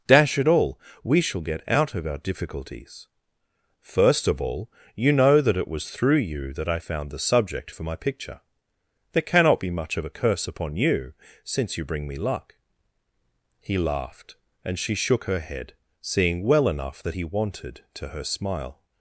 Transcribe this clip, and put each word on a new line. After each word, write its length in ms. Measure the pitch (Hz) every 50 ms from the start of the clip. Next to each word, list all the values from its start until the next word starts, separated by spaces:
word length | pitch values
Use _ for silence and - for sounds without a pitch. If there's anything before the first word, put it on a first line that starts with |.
| _
Dash 300 | - 127 147 151 139 -
it 100 | 143 131
all, 320 | 151 170 160 95 69 65 _ _ - - - -
we 180 | 110 143 175
shall 200 | 165 - - 92
get 260 | 78 78 78 - -
out 280 | - 117 139 156 139 -
of 100 | 90 76
our 120 | 78 73
difficulties! 880 | 71 - 95 92 - 85 78 - 69 67 - 62 58 58 - - - - _ _ _ _ _ _ _ _ _ _ _ _ _ _ _
First 480 | _ - - 92 95 120 147 - -
of 140 | 98 80 67
all, 280 | 67 64 64 78 110 _ _ _ - - _
you 160 | - 113 143
know 300 | 147 135 131 139 147 151
that 160 | 139 120 90
it 100 | 101 80
was 220 | - 80 76 - -
through 280 | - - 120 135 151
you 360 | 156 113 82 76 71 69 67 67
that 160 | - 78 85
I 100 | 85
found 340 | 85 - - 85 73 73 73
the 80 | 73 73
subject 520 | - - 123 123 110 92 - 69 - -
for 120 | - -
my 120 | 80 80 80
picture. 460 | - - 139 131 _ - - - - _ _ _ _ _ _ _ _ _ _ _ _ _ _
There 100 | _ 170
cannot 380 | - - - 175 165 156 113 -
be 100 | - 90
much 260 | 87 85 80 - -
of 80 | - 78
a 60 | 73
curse 360 | _ - - 117 101 - -
upon 300 | - - - 85 76 76
you, 360 | 87 127 165 135 71 64 65 - _ _ - - _ _
since 320 | - - - 123 - -
you 80 | - 78
bring 220 | 69 78 76 73
me 100 | 71 69
luck.' 400 | 69 92 127 127 - _ _ _ _ _ _ _ _ _ _ _ _ _ _ _ _ _ _ _ _ _ _ _ _
He 180 | _ - 101 92
laughed, 580 | 85 78 73 69 65 62 - - - - - _ _ _ _ _ _
and 140 | 92 92 -
she 160 | - - 107
shook 300 | - - - 127 113 -
her 160 | - 95 85
head, 340 | 78 - 73 65 - - _ _ _ _ _ _
seeing 420 | - - - 98 90 87 85 87
well 260 | 92 117 147 156 139 104
enough 340 | 78 71 67 67 69 -
that 120 | - 85
he 120 | 82 92 85
wanted 580 | 78 92 104 110 104 - - - 64 62 - _ _ _
to 140 | - - 69
her 160 | - 76 67
smile. 580 | - - - 98 98 92 80 65 62 - _ _ _ _ _